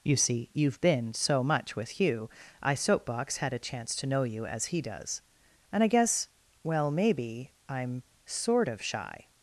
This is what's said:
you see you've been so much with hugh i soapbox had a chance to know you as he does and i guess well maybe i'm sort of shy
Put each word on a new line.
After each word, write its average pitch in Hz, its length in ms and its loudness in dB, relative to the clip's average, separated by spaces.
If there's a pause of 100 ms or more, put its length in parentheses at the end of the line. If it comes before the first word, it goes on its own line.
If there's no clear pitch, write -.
you 147 120 4
see 117 380 0
you've 147 280 2
been 120 320 2
so 135 300 2
much 135 320 0
with 107 160 -6
hugh 117 380 0 (340)
i 139 120 2
soapbox 131 640 0
had 135 140 -2
a 120 60 -4
chance - 380 -8
to 139 100 -6
know 135 160 2
you 110 220 -4
as - 220 -4
he 170 140 -2
does - 400 -8 (520)
and 208 100 4
i 220 60 6
guess 233 400 4 (340)
well 151 280 2
maybe 131 600 0 (180)
i'm 127 340 -4 (220)
sort 233 440 0
of 107 120 -6
shy 50 480 -6 (140)